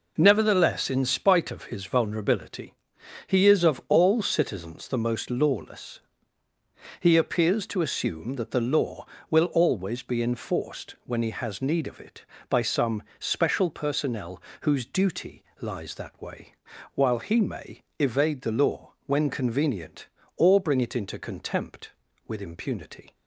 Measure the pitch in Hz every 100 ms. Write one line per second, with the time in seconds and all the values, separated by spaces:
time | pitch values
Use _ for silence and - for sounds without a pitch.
0 | _ - 185 208 214 185 151 95 - 131
1 | 131 - 202 180 - 95 - 101 95 127
2 | 107 107 104 110 - - 110 _ _ _
3 | - - - 190 196 202 165 143 _ 185
4 | 180 233 - - 143 95 82 80 - 123
5 | 113 110 - 123 151 110 76 - - -
6 | _ _ _ _ _ _ _ _ - -
7 | 175 165 160 - 165 214 - 190 160 -
8 | 117 80 110 135 113 127 117 151 123 -
9 | - - - 160 170 170 170 110 95 127
10 | - 120 117 120 - 175 - - - -
11 | - 120 113 104 120 98 135 170 143 -
12 | - - - - - 127 117 - 120 107
13 | - - - - 160 - 180 - 147 139
14 | 135 113 85 92 - - - 143 117 -
15 | 196 - - - _ _ 110 90 82 -
16 | 85 _ 87 - - _ - - - -
17 | 135 120 - 233 170 - - 113 _ _
18 | 139 117 156 143 117 113 135 78 - _
19 | - 143 147 131 127 117 156 101 78 -
20 | - _ _ - 175 196 180 131 120 120
21 | 98 98 - 92 - 185 92 - - _
22 | _ _ - 107 92 85 - 107 - -
23 | - _